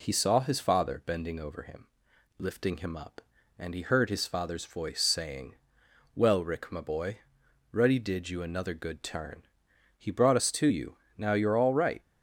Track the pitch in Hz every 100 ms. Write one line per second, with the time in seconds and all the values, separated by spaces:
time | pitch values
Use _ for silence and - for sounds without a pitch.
0 | - - 98 120 131 135 - 92 87 69
1 | - 85 85 82 76 - - - - _
2 | _ _ _ _ 92 - 98 87 90 80
3 | - - _ _ _ - 90 87 85 131
4 | 117 98 - 90 85 85 - 87 80 -
5 | - - 80 67 65 - _ _ _ _
6 | _ - 117 95 85 80 - 87 78 78
7 | 90 110 _ _ _ _ _ 104 123 131
8 | 104 92 87 90 85 90 92 82 82 78
9 | - 82 78 - _ _ _ _ _ _
10 | - 92 127 127 - - 151 85 60 -
11 | _ - 104 104 104 110 127 135 165 -
12 | _ _